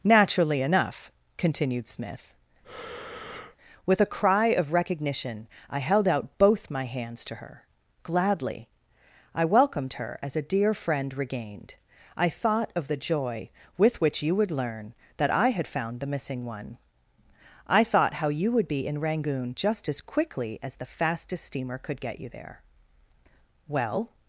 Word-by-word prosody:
"Naturally 180 Hz, -9 st, +6 dB
enough," 135 Hz, -, +1 dB, 0.3 s
continued 135 Hz, -8 st, 0 dB
Smith, -, -, -7 dB, 1.5 s
"with 190 Hz, +3 st, +4 dB
a 205 Hz, -, +2 dB
cry 205 Hz, +3 st, +4 dB
of 175 Hz, -7 st, +2 dB
recognition 145 Hz, -, -1 dB, 0.2 s
I 140 Hz, -, -3 dB
held 195 Hz, +7 st, +3 dB
out 145 Hz, -5 st, -1 dB
both 205 Hz, 0 st, +5 dB
my 135 Hz, -2 st, -3 dB
hands 120 Hz, -2 st, -6 dB
to -, -, -7 dB
her, -, -, -16 dB, 0.4 s
gladly. 175 Hz, -, -1 dB, 0.7 s
I 165 Hz, +1 st, +2 dB
welcomed 175 Hz, -, +4 dB
her 120 Hz, -, -8 dB
as 140 Hz, +1 st, -5 dB
a 155 Hz, -, +1 dB
dear 200 Hz, +7 st, +2 dB
friend 140 Hz, -8 st, -2 dB
regained; 125 Hz, -7 st, -7 dB, 0.4 s
I 175 Hz, +2 st, +3 dB
thought 220 Hz, +6 st, 0 dB
of 155 Hz, -4 st, -3 dB
the 150 Hz, -, -1 dB
joy 135 Hz, -6 st, -2 dB, 0.3 s
with 220 Hz, 0 st, +4 dB
which 155 Hz, -2 st, +2 dB
you 160 Hz, +5 st, +1 dB
would 210 Hz, -4 st, +2 dB
learn 115 Hz, -5 st, -5 dB, 0.2 s
that 145 Hz, -2 st, +1 dB
I 250 Hz, +6 st, +4 dB
had 170 Hz, -9 st, -3 dB
found 120 Hz, -2 st, -6 dB
the 140 Hz, +1 st, -4 dB
missing 135 Hz, -2 st, -4 dB
one; 105 Hz, -3 st, -10 dB, 0.9 s
I 220 Hz, +4 st, +6 dB
thought 200 Hz, -3 st, +3 dB
how 150 Hz, -, -1 dB
you 170 Hz, +10 st, 0 dB
would 225 Hz, -8 st, +2 dB
be 140 Hz, -3 st, -2 dB
in 150 Hz, 0 st, -4 dB
Rangoon 150 Hz, -5 st, -2 dB
just 205 Hz, -2 st, 0 dB
as 150 Hz, -, -2 dB
quickly 130 Hz, -, -3 dB
as 135 Hz, -1 st, -9 dB
the 125 Hz, -, -10 dB
fastest 165 Hz, +4 st, -2 dB
steamer 130 Hz, -2 st, -4 dB
could -, -, -8 dB
get -, -, -7 dB
you -, -, -10 dB
there..." -, -, -15 dB, 1.1 s
"Well?" -, -, -2 dB
150 Hz, 155 wpm, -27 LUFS, 130-190 Hz, 1.5 s, Naturally